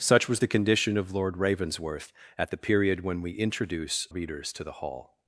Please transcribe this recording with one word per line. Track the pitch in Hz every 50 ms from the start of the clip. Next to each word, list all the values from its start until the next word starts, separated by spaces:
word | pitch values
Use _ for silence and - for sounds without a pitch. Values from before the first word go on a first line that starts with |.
Such | - - 120 120 -
was | - 123
the | - 127
condition | 113 - 107 101 107 110 - - 117 104
of | 104 95 92
Lord | 95 98 95 95 87
Ravensworth | 90 95 98 101 92 92 80 78 - 82 78 76 73 - - _ - - - -
at | - 87 -
the | -
period | 90 - - 107 101 98 98 95 87 87
when | 92 87 87
we | 87 87 87
introduce | 104 110 110 - - 117 85 87 82 80 76 - - - -
readers | 85 90 85 78 78 71 69 - -
to | - 82
the | 76 -
Hall. | - - 73 65 64 64 _ _ _ _